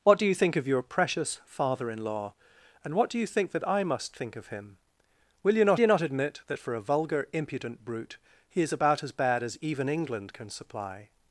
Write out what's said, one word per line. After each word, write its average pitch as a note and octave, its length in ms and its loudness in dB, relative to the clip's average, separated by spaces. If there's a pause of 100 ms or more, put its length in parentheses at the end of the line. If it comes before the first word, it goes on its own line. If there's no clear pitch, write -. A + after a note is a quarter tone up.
"What G3+ 140 10
do G#3+ 80 0
you F#3+ 80 4
think F3 220 2
of C3+ 120 0
your C3 140 2
precious - 640 -2
father B2+ 440 -2
in A2 120 -8
law; G#2+ 300 -4 (500)
and D3+ 120 -8
what A#3+ 140 2
do A#3 100 -4
you A3+ 80 -2
think G3 240 -2
that - 160 -4
I G3 160 0
must D3 320 -4
think A#2 200 -8
of A2 120 -14
him? G#2 300 -12 (680)
Will G#3 120 4
you A3 100 6
not G3+ 160 6
you A3+ 100 6
not F#3+ 140 6
admit C#3 460 -2
that C#3 120 -6
for B2 140 -6
a A2+ 80 -4
vulgar, D3 500 0
impudent B2+ 520 -6
brute, A2+ 340 -8 (320)
he F3+ 120 0
is D3+ 100 0
about D3 300 2
as C3 100 -8
bad B2+ 300 0
as A#2 200 -6
even C#3 280 -2
England B2 440 -4
can G#2+ 160 -14
supply?" G#2 580 -12 (240)